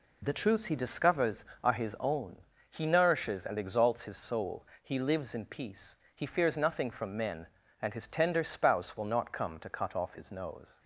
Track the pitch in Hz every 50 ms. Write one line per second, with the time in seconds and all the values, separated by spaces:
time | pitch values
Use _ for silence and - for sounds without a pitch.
0 | _ _ _ _ - 139 143 - - 214 226 214 220 - 160 135 127 120 - -
1 | - 170 170 147 123 113 101 - - - - - - 120 120 120 117 107 - -
2 | - 135 151 147 110 - - - - _ _ _ _ _ - - 160 156 165 180
3 | 180 175 160 - - - 101 92 - - 104 104 101 95 95 120 117 120 113 -
4 | - 110 98 - - - 120 113 101 87 85 - - - - - _ - 135 131
5 | 131 135 156 160 139 117 - 117 104 - - - 139 104 95 - - - - _
6 | _ _ _ - 147 135 - 185 170 165 135 156 147 165 - - 139 117 - -
7 | 113 98 98 110 113 104 85 80 82 - _ _ _ _ _ _ - 104 - 120
8 | - - - - 160 175 170 165 156 - - - - 143 117 87 85 - - -
9 | 104 104 113 120 123 - - - 113 85 82 80 - - - - 98 92 - 95
10 | 87 - - - - - 98 92 92 82 82 - - - - - _